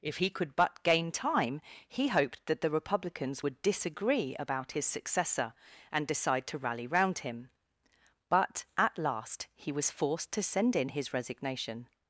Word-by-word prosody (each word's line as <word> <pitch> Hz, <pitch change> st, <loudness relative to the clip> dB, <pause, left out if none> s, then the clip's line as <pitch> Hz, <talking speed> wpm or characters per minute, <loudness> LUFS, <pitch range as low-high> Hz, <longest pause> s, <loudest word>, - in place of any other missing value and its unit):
If 150 Hz, 0 st, -4 dB
he 185 Hz, +2 st, +2 dB
could 175 Hz, -7 st, -4 dB
but 175 Hz, +1 st, +3 dB
gain 165 Hz, -1 st, +5 dB
time, 135 Hz, -1 st, +1 dB, 0.3 s
he 270 Hz, +3 st, 0 dB
hoped 140 Hz, -, +2 dB
that 155 Hz, -, 0 dB
the 160 Hz, -, +3 dB
Republicans 155 Hz, -5 st, -2 dB
would 145 Hz, -2 st, -3 dB
disagree 200 Hz, -, +1 dB
about 135 Hz, -1 st, -4 dB
his 150 Hz, -, -1 dB
successor, -, -, 0 dB, 0.4 s
and 150 Hz, -1 st, 0 dB
decide 130 Hz, -4 st, +1 dB
to 155 Hz, -, -4 dB
rally 120 Hz, -3 st, -3 dB
round 185 Hz, +5 st, +3 dB
him; 120 Hz, -1 st, -8 dB, 0.8 s
but -, -, +3 dB
at -, -, +4 dB
last -, -, -3 dB
he 150 Hz, -, -7 dB
was 145 Hz, 0 st, +2 dB
forced 160 Hz, +5 st, -2 dB
to 210 Hz, -, 0 dB
send 200 Hz, +6 st, +2 dB
in 135 Hz, -, +2 dB
his 140 Hz, -2 st, -5 dB
resignation. 125 Hz, -2 st, -4 dB
150 Hz, 165 wpm, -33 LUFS, 130-175 Hz, 0.8 s, gain